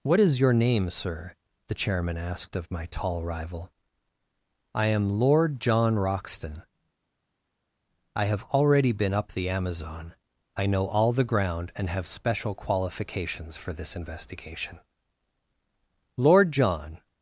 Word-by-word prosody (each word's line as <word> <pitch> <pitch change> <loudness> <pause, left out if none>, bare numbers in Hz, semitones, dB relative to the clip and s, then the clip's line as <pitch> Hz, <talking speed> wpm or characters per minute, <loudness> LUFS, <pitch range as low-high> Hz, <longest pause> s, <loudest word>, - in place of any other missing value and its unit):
"What 170 +9 +5
is 170 -12 +5
YOUR 130 -2 +5
name, 115 -5 +3
sir?" 90 0 -4 0.3
the - - -4
chairman 85 -4 -1
asked 90 +3 -5
of 90 -2 -6
my 85 -3 -6
tall 90 -1 -4
rival. 85 +1 -7 1.0
"I 110 - +1
am 105 -1 +1
Lord 145 +2 +4
John 115 -2 +3
Roxton. 95 -4 -3 1.5
I 105 - +1
have 105 0 -2
already 140 -3 +4
been 100 -1 -1
up 105 +1 -2
the 95 0 -3
Amazon, 85 -3 -5 0.4
I 95 - -1
know 95 -1 +1
all 110 +4 +3
the 130 0 +1
ground, 95 -6 -1
and 95 -3 -4
have 90 0 -4
special 105 +2 0
qualifications 85 -3 -4
for - - -8
this - - -1
investigation." 80 -1 -8 1.3
"Lord 170 +7 +7
John 85 - 0
95 Hz, 130 wpm, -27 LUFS, 85-115 Hz, 1.5 s, Lord